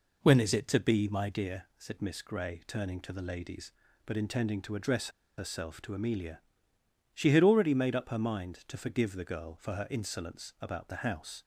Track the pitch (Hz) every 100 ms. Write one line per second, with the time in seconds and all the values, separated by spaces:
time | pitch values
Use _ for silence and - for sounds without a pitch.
0 | _ _ 165 131 107 110 - 123 110 110
1 | 101 101 101 104 95 90 - _ - 104
2 | 98 - - 87 90 85 - 110 98 90
3 | - 95 90 90 85 87 - _ _ _
4 | - 107 107 127 110 104 - 104 117 120
5 | - _ _ - 92 - 82 - - 98
6 | 113 107 82 82 _ _ _ _ _ _
7 | _ - 156 151 185 220 165 131 131 123
8 | - 113 113 107 90 87 - - 127 107
9 | 110 92 85 82 80 80 - 98 101 117
10 | 101 - 85 - - _ - 87 - 90
11 | 123 87 - -